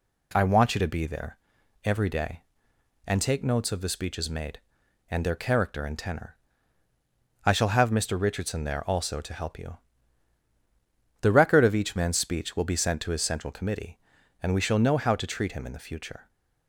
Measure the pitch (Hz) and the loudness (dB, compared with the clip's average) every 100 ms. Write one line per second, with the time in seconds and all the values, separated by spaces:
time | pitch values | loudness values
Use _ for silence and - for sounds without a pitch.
0 | _ _ _ 101 95 104 117 98 87 82 | _ _ _ 2 6 6 6 2 0 0
1 | 80 - - - _ _ _ _ 104 104 | -4 -6 -10 -16 _ _ _ _ -2 0
2 | 101 78 80 85 _ _ _ _ _ _ | 0 -2 -4 -8 _ _ _ _ _ _
3 | - 98 - 135 131 120 - 92 90 - | -2 -2 0 0 0 0 0 -4 -4 -4
4 | 92 - 82 80 76 - _ _ _ _ | -6 -4 -6 -6 -8 -12 _ _ _ _
5 | _ 87 85 82 - 127 90 73 73 76 | _ -2 -2 -2 0 0 0 -4 -8 -8
6 | 95 82 - _ _ _ _ _ _ _ | -8 -10 -12 _ _ _ _ _ _ _
7 | _ _ _ _ - 98 107 117 120 110 | _ _ _ _ 2 4 4 4 4 2
8 | - 92 101 - 87 82 73 71 - 92 | 0 0 0 -2 -6 -4 -4 -4 -2 -2
9 | - 73 - 90 82 - 85 87 _ _ | -2 -8 -8 -8 -8 -8 -14 -14 _ _
10 | _ _ _ _ _ _ _ _ _ _ | _ _ _ _ _ _ _ _ _ _
11 | _ _ 107 110 160 160 117 107 95 90 | _ _ 4 6 8 8 6 4 -2 0
12 | 85 85 - 82 - - 87 87 87 80 | 0 0 -2 -4 -4 -4 -2 0 0 -2
13 | - 82 - 80 - - 95 104 - - | -4 -4 -2 -4 -6 -6 -6 -6 -8 -16
14 | _ _ _ _ 90 95 - 107 120 147 | _ _ _ _ 0 0 2 4 4 2
15 | 123 104 - - 101 73 64 62 - 80 | 0 0 -2 -4 -4 -4 -10 -12 -10 -12
16 | - - _ _ _ _ | -10 -16 _ _ _ _